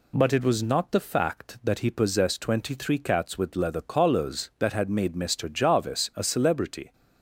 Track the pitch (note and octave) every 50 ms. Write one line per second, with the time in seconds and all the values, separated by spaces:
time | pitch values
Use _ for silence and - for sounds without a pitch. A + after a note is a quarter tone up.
0 | _ _ - - C3+ C3 C#3 C3 B2 B2+ A#2+ A2 A2 A2 C3 E3 F3+ _ - G3
1 | - - - B2 F2 D#2+ - _ - - - - - A2 G#2 - - A#2+ - -
2 | A2+ G2+ F#2 G#2 F#2+ F2+ - - - - A2+ A2 - - C3+ C3 - - D3 C#3
3 | C#3+ - G2 E2+ E2 - - - F#2+ E2+ - F2+ F2+ E2 D#2 D#2+ - - - D3
4 | F3 E3+ C3 F2+ D2 C2+ - - - - _ _ A2+ G#2+ G2 G#2+ G2+ G2 G#2 G#2
5 | G2 F2+ D#2+ F2+ F2 E2+ - - - D#2+ D2+ - B2 D#3 E3 A2+ - C2+ C2+ -
6 | - - _ G2+ G2+ - - B2+ B2+ D#3+ E3+ D3 F#2+ - - - C2+ - _ _
7 | _ _ _ _